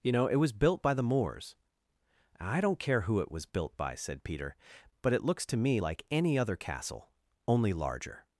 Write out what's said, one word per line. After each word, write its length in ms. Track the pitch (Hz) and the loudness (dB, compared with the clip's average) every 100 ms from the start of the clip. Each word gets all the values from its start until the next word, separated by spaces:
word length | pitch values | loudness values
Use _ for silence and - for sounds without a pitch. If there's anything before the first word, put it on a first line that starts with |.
You 100 | 127 | 2
know, 160 | 120 127 | 2 2
it 100 | 139 | 2
was 140 | 151 | 2
built 300 | 104 156 185 | 4 2 4
by 120 | 143 | 0
the 100 | 131 | 2
Moors." 520 | 120 135 90 53 - - _ _ _ _ _ _ _ _ | 2 2 2 -4 -14 -20 _ _ _ _ _ _ _ _
"I 220 | 95 147 | -4 0
don't 180 | 202 180 | 0 0
care 220 | - 127 | 0 0
who 180 | 92 104 | 2 0
it 120 | 82 | 0
was 160 | 80 - | -6 -4
built 300 | 95 78 - | -4 -4 -4
by," 200 | 69 64 | -6 -6
said 260 | - 71 | -8 -8
Peter, 320 | - 76 71 - - - - _ | -8 -6 -8 -10 -20 -20 -20 _
"but 100 | 127 | 0
it 120 | 123 | 2
looks 200 | 139 180 - | 0 -2 -2
to 100 | 117 | 0
me 240 | 127 120 | 2 2
like 260 | 82 82 - | 0 -4 -2
any 280 | 151 170 135 | 0 2 2
other 180 | 110 92 | 0 -2
castle, 540 | - 65 - 57 - _ _ _ - | -6 -8 -8 -12 -16 _ _ _ 2
only 240 | 120 110 | 4 4
larger. 540 | 85 69 64 64 - _ | 2 -2 -4 -10 -14 _